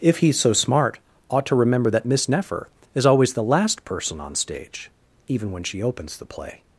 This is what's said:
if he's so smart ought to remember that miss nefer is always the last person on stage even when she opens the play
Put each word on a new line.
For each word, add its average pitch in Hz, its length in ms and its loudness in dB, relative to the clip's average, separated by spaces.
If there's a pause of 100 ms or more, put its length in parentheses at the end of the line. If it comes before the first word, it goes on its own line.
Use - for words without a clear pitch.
if 165 160 4
he's 156 220 4
so 120 120 4
smart 127 460 0 (320)
ought 135 160 0
to - 100 0
remember 123 360 4
that 113 160 0
miss 131 200 0
nefer 139 440 -4 (240)
is 131 100 0
always 135 300 6
the 113 100 -4
last 170 400 0
person 82 340 -8
on 73 160 -12
stage - 560 -10 (380)
even 107 240 -4
when 90 100 -8
she 95 200 -8
opens 110 340 -6
the - 80 -16
play - 380 -14 (160)